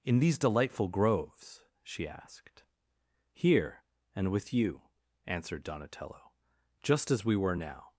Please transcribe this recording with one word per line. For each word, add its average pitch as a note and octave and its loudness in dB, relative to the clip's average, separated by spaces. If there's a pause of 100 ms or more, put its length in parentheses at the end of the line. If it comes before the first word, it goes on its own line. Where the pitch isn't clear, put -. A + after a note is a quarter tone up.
"In A#2+ 4
these D#3 2
delightful A#2 2
groves?" G2 -2 (180)
she - -10
asked. - -18 (720)
"Here, C3 2 (320)
and F#2+ 0
with G2+ -4
you," A2 0 (460)
answered E2 -8
Donatello. - -14 (500)
"Just - 0
as A2 0
we A2 4
were F#2+ 0
now." D2+ -8 (120)